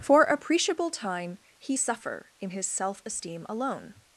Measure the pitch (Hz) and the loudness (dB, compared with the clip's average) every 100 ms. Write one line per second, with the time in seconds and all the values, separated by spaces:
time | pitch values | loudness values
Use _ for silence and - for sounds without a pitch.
0 | - 285 302 285 - 330 - 370 339 320 | 8 8 8 2 2 2 2 0 -2 -4
1 | 202 180 175 180 _ _ - 269 - 226 | -4 -4 -6 -10 _ _ -4 -2 0 -2
2 | - 98 - _ 196 190 185 - 190 196 | -6 -8 -12 _ -8 -4 -4 -2 -2 -4
3 | - - 175 165 - 220 262 170 90 - | -10 -8 -8 -10 -8 -4 -4 -4 -10 -20
4 | _ | _